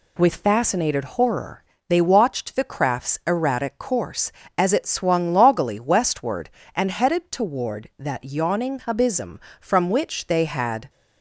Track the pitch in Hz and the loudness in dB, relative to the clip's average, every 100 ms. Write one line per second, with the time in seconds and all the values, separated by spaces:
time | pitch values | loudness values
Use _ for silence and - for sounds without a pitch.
0 | _ - 175 - 202 214 240 185 156 139 | _ 0 0 2 0 0 0 -2 0 -2
1 | 139 - 247 165 - - _ _ _ 175 | -4 0 0 0 -6 -16 _ _ _ 2
2 | 170 196 247 - - - 262 - 135 123 | 6 6 4 0 -6 -6 -6 0 0 0
3 | - - - 175 156 123 139 _ - 254 | -4 -6 -2 0 0 0 -4 _ -4 -4
4 | 160 - - - - - 185 202 - - | -2 -6 -8 -10 -10 -2 2 2 -2 -4
5 | 180 175 175 180 247 208 127 104 127 190 | 0 0 2 6 6 4 -2 -4 0 0
6 | 247 - 120 92 76 - - - 190 185 | 0 -6 -6 -6 -8 -18 -10 -4 -4 0
7 | 254 349 _ - 202 139 117 104 110 _ | 0 0 _ -6 -6 -4 -4 -6 -12 _
8 | 143 131 135 143 165 202 254 269 - 226 | -8 -8 -6 -2 -2 -2 -4 -6 -4 0
9 | 247 175 92 82 - - - 190 175 233 | 2 0 -8 -14 -20 -20 0 2 4 0
10 | 320 - - 165 160 147 120 110 127 _ | -2 -10 -2 0 0 -2 -4 -4 -10 _
11 | _ _ | _ _